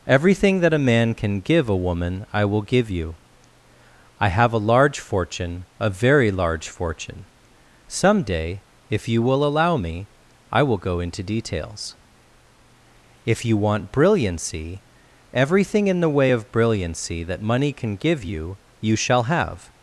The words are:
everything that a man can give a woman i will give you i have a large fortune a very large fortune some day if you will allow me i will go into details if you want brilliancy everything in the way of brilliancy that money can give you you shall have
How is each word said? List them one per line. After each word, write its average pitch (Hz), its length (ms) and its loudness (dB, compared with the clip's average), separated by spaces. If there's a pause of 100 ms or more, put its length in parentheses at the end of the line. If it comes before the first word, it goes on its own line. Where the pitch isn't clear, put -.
everything 185 540 4
that 165 120 4
a 143 160 2
man 117 240 4
can 101 280 -2
give 151 280 2
a 101 60 2
woman 90 580 -2
i 104 120 0
will 104 180 0
give 120 260 0
you 82 260 -6 (1040)
i 104 100 2
have 110 220 2
a 110 180 0
large 139 300 4
fortune 87 680 -6 (140)
a 107 120 -2
very 120 400 2
large 85 380 -2
fortune - 560 -10 (600)
some 196 360 2
day 90 400 -4 (260)
if 110 220 -4
you 113 120 2
will 131 220 2
allow 156 320 0
me 87 320 -6 (420)
i 120 120 2
will 123 160 2
go 87 220 -2
into 87 220 -6
details 104 760 -8 (1300)
if 113 180 -2
you 113 140 2
want 104 340 -2
brilliancy 95 880 0 (540)
everything 190 520 2
in 185 140 0
the 165 100 2
way 139 220 4
of 113 220 0
brilliancy 90 720 0
that 87 180 -6
money 123 300 0
can 104 240 -6
give 151 260 -2
you 90 340 -8 (240)
you 110 140 2
shall 123 300 2
have 110 440 -4 (140)